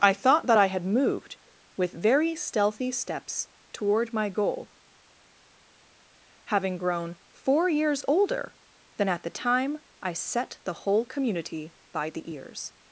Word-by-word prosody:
I 200 -1 +9
thought 260 +11 +4
that 230 -2 +8
I 200 -2 +8
had 185 -1 -3
moved 240 +8 +1 0.4
with 180 -2 0
very 280 - +3
stealthy 215 -5 0
steps 250 0 -3 0.2
toward 220 +3 +1
my 215 -2 0
goal, 210 - -2 1.7
having 190 -4 0
grown 175 -1 -2
four 305 +7 +2
years 300 -3 +1
older 405 - +2 0.4
than 200 -2 +2
at 175 -1 -1
the 170 - -5
time 255 - +1 0.2
I 185 -2 -3
set 240 +8 -3
the 180 -3 -6
whole 205 +3 +3
community 175 - -4 0.2
by 150 - -2
the 160 +1 -9
ears. 145 -4 -9
210 Hz, 140 wpm, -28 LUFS, 180-265 Hz, 1.7 s, I